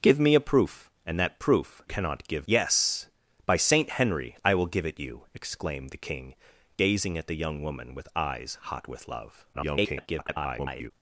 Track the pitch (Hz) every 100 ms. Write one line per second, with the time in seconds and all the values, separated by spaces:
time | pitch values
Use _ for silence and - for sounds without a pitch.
0 | 113 143 147 147 - 139 95 - - _
1 | - 85 90 _ - 107 67 - - -
2 | 85 71 - 78 82 113 85 - - -
3 | - _ _ _ - 90 - 151 151 -
4 | 123 78 62 - 101 95 87 98 80 -
5 | 67 62 - - - - 82 71 67 -
6 | - 67 65 - - _ _ - 98 104
7 | 95 82 - 78 80 76 76 67 60 67
8 | - - 76 62 65 - - - - 62
9 | - 58 55 - _ - 73 73 104 67
10 | - 80 - - 73 60 67 67 55 _